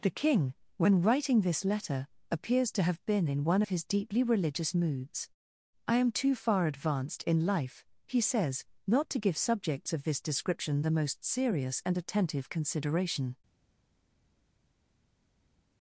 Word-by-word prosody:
The 195 Hz, -, +2 dB
King, 185 Hz, -, +1 dB, 0.2 s
when 195 Hz, -3 st, +5 dB
writing 245 Hz, +2 st, +4 dB
this 180 Hz, -1 st, 0 dB
letter, 195 Hz, -10 st, -2 dB, 0.2 s
appears 245 Hz, +9 st, +1 dB
to 190 Hz, -, +1 dB
have 175 Hz, -1 st, -1 dB
been 205 Hz, -6 st, +2 dB
in 140 Hz, 0 st, -1 dB
one 180 Hz, +6 st, +3 dB
of 210 Hz, 0 st, +2 dB
his 180 Hz, -3 st, -1 dB
deeply 200 Hz, +6 st, 0 dB
religious 170 Hz, -, 0 dB
moods. 145 Hz, -6 st, -2 dB, 0.6 s
"I 230 Hz, -, +3 dB
am 250 Hz, -1 st, +3 dB
too 275 Hz, +4 st, +2 dB
far 215 Hz, -7 st, +1 dB
advanced 140 Hz, 0 st, -3 dB
in 165 Hz, 0 st, +2 dB
life," 165 Hz, -11 st, -2 dB, 0.2 s
he 250 Hz, -1 st, +1 dB
says, 185 Hz, -, 0 dB, 0.2 s
"not 265 Hz, +10 st, +2 dB
to 260 Hz, -, -2 dB
give 195 Hz, -9 st, 0 dB
subjects 170 Hz, -, -1 dB
of 145 Hz, -, -5 dB
this 145 Hz, -2 st, -1 dB
description 150 Hz, -1 st, -1 dB
the 160 Hz, -, 0 dB
most 155 Hz, -4 st, -1 dB
serious 175 Hz, -, 0 dB
and 180 Hz, 0 st, -1 dB
attentive 170 Hz, -6 st, -2 dB
consideration. 150 Hz, -3 st, -1 dB
175 Hz, 145 wpm, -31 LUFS, 150-210 Hz, 0.6 s, when